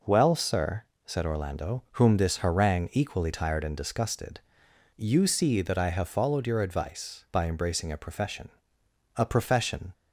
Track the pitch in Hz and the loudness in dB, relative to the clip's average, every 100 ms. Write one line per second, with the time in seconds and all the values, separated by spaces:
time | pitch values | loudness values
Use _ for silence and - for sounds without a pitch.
0 | - 104 147 160 - 101 76 107 _ _ | 4 6 6 4 0 0 0 -2 _ _
1 | - 90 82 78 71 69 82 - _ - | -8 -4 -2 -2 -4 -6 -6 -8 _ 4
2 | 120 101 92 - 90 87 101 90 87 131 | 4 6 2 2 0 4 4 2 0 -2
3 | 143 92 82 76 80 78 78 73 - - | -2 -2 -4 -2 -2 -2 -2 -6 -6 -4
4 | 110 - - - _ _ _ _ _ - | -4 -4 -10 -14 _ _ _ _ _ -6
5 | 107 147 190 - 160 110 90 92 90 87 | 0 2 2 2 2 2 0 0 0 0
6 | 87 - 131 147 120 113 95 87 78 - | -2 0 0 0 -2 -2 0 -2 -6 -10
7 | - - _ 92 85 82 87 82 82 76 | -14 -16 _ -2 0 0 -2 -2 -6 -8
8 | - - 101 - - _ _ _ _ _ | -8 -6 -6 -6 -14 _ _ _ _ _
9 | _ - 113 120 - 123 - - 92 - | _ -4 0 0 2 0 0 -8 -12 -16
10 | _ | _